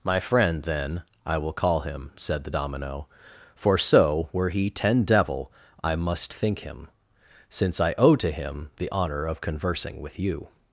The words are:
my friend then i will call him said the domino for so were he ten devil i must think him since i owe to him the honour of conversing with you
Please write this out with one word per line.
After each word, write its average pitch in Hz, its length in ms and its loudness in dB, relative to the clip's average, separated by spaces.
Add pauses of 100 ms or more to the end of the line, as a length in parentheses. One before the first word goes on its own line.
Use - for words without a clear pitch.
my 92 160 2
friend 90 440 2
then 76 400 -4 (220)
i 80 120 0
will 76 160 -4
call 85 280 0
him 71 340 -10
said 76 280 -4
the 73 80 -10
domino 69 580 -6 (480)
for 98 220 4
so 80 540 4
were 92 180 0
he 98 220 0
ten 113 320 2
devil 85 480 2 (320)
i 82 120 0
must 85 380 -2
think 104 260 -2
him - 300 -12 (600)
since 92 320 0
i 82 180 2
owe 147 160 8
to 85 160 0
him 73 460 -8
the 90 140 -6
honour 78 340 -2
of 80 160 -6
conversing 78 600 -4
with 71 180 -12
you 90 300 -4 (240)